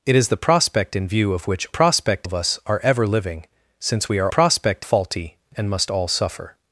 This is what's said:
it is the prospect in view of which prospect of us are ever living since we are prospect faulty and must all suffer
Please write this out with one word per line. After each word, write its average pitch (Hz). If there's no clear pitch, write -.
it 131
is 127
the 107
prospect -
in 95
view 104
of 90
which 95
prospect 160
of 90
us -
are 107
ever 120
living 92
since -
we 104
are 95
prospect 131
faulty 90
and 104
must 95
all 95
suffer -